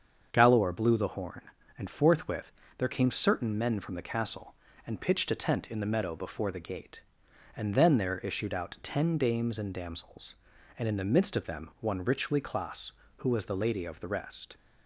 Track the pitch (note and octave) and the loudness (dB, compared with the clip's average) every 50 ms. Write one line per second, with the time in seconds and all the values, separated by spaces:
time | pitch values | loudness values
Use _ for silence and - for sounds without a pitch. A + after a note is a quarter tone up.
0 | _ _ _ _ _ _ - A#2+ A#2+ B2 B2 A#2 G2+ F2+ F2+ F#2+ G#2+ A#2 A#2 G#2 | _ _ _ _ _ _ 6 8 8 10 10 8 6 2 0 2 4 4 4 4
1 | G#2+ F#2 - G2+ F#2 F2 - - _ - _ _ _ _ _ - G2+ F#2+ - - | 2 -2 -2 -6 -8 -8 -10 -14 _ -20 _ _ _ _ _ -10 -10 -10 -2 4
2 | C#3+ D#3+ F3 D#3 - - F2 D#2+ - - _ _ - - _ - B2 B2 - - | 6 6 6 4 2 -6 -6 -6 -6 -14 _ _ -20 -20 _ -4 -4 -2 2 2
3 | B2+ B2+ - - - G3+ G#3 - B2 A2+ G#2 G#2+ A2+ A#2+ A2+ G2+ - - F#2+ F2 | 2 2 2 2 2 2 2 2 0 -2 0 0 0 0 0 -2 -2 -6 -8 -8
4 | - - - A2+ A2+ - - - - - _ _ _ _ _ - _ - A2 - | -8 -4 -2 -2 -2 -2 -4 -8 -10 -16 _ _ _ _ _ -16 _ -8 -8 -4
5 | - - - - - - A2 - - - C#3+ G2 - - A2+ G#2+ G#2 G#2 A2 A2 | 0 0 0 0 0 -2 -2 -2 0 0 0 0 -2 -4 -4 -2 -2 0 0 0
6 | G2+ F2 E2 D#2+ F#2 - - - G#2+ G2+ F#2 F#2 E2 - F#2+ E2 - - - - | 0 -2 -4 -6 -8 -10 -4 -2 -2 -2 -2 -6 -8 -8 -10 -10 -10 -14 -20 -20
7 | _ _ _ _ _ _ _ - - - - - G#2+ G#2 G2+ A#2+ D#3 F3 D3+ A2 | _ _ _ _ _ _ _ -20 -20 -16 -8 -4 -4 0 4 6 6 6 6 4
8 | F#2+ F#2 F#2 F#2 - G2 - - A2 G2 G2 F2+ F2 - - - - - - C#3+ | 4 0 -2 -2 -4 -6 -4 -4 -4 -4 -4 -4 -6 -8 -12 -12 -12 -4 -2 0
9 | D#3 E3+ E3 D3+ C3+ A#2 A#2 A#2 A#2 A#2 G#2+ G#2 G#2 G2 F#2 F#2 F2 E2+ E2+ F2 | 0 0 0 2 2 0 0 0 -2 -4 -4 -4 -6 -6 -6 -6 -8 -6 -8 -10
10 | - - - - - - - _ _ - _ - - - - - A#2+ A2 G#2+ G2 | -12 -14 -18 -16 -16 -16 -16 _ _ -20 _ -20 -20 -20 -8 -4 -2 -2 0 0
11 | F#2+ G2 A#2+ F3 G3 - - A2 - - D#2+ D2+ D#2+ - _ _ - A2 G2 F#2 | 0 4 4 4 4 4 -2 -2 -4 -4 -10 -10 -10 -16 _ _ -4 -2 -2 0
12 | F2+ A2 C#3 - - - D3+ C#3+ - - - G#2 F2+ D#2 - - - - - _ | 0 0 0 0 0 0 -2 -2 -2 -2 -6 -6 -6 -6 -10 -12 -12 -14 -16 _
13 | _ _ _ - - C3 B2 A2 - - G2+ F#2+ G#2+ A#2 A2 G2 E2+ E2+ D#2+ - | _ _ _ -4 -2 0 0 0 -2 -4 -4 -2 0 -2 -2 -2 -6 -8 -8 -10
14 | - F2+ G2+ F#2 - - - - - _ - _ _ _ _ _ _ | -6 -4 -4 -4 -4 -8 -12 -14 -14 _ -20 _ _ _ _ _ _